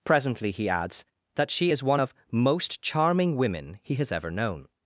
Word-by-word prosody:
Presently 130 Hz, -9 st, +2 dB
he 105 Hz, +2 st, -3 dB
adds 85 Hz, -2 st, -2 dB, 0.3 s
that 145 Hz, 0 st, +1 dB
she 175 Hz, -2 st, +3 dB
is 145 Hz, -4 st, +1 dB
one 140 Hz, +1 st, +4 dB
of 130 Hz, 0 st, 0 dB, 0.2 s
most 135 Hz, +9 st, +2 dB
charming 170 Hz, 0 st, +2 dB
women 90 Hz, -, -2 dB
he 145 Hz, -, -4 dB
has 145 Hz, -1 st, -2 dB
ever 85 Hz, -, -4 dB
known. 90 Hz, -7 st, -4 dB
130 Hz, 185 wpm, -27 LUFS, 100-150 Hz, 0.3 s, one